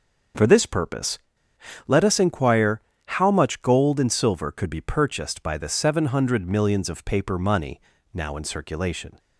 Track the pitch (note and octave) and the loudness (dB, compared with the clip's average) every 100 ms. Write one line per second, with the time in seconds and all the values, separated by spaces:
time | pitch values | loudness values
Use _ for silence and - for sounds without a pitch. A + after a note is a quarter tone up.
0 | _ _ _ - A2 A3 - F#2+ E2 - | _ _ _ 0 6 6 4 -4 -4 -6
1 | - - _ _ _ _ - - - C#3 | -8 -8 _ _ _ _ -20 -18 2 4
2 | G#3 - F3+ - B2 A2+ G#2+ A2 _ _ | 4 2 0 2 2 4 2 0 _ _
3 | - - F#3+ G3+ C3+ - C3 B2+ C#3+ C#3+ | -10 0 2 4 2 0 2 4 4 2
4 | B2+ - A#2+ F2 D2 - F2+ D#2+ - - | 0 0 0 0 -6 -6 -6 -4 -4 -2
5 | D3 - D2 - D#2+ D#2 D#2 - D3+ D#3 | -2 -2 -8 -8 -6 -6 -6 -2 0 0
6 | D3+ C3+ C3 A#2+ F2 G#2 G#2 G2+ F2+ E2 | 0 0 0 0 0 0 2 0 -2 -8
7 | - G2+ F#2+ F#2 F#2+ G2+ C#2+ - _ _ | -4 -4 -2 -4 0 -2 -2 -12 _ _
8 | _ F2 D2+ D2 D2+ D#2+ - D#2+ F2+ E2 | _ -8 -8 -8 -8 -10 -8 -6 -4 -6
9 | E2 - _ | -12 -20 _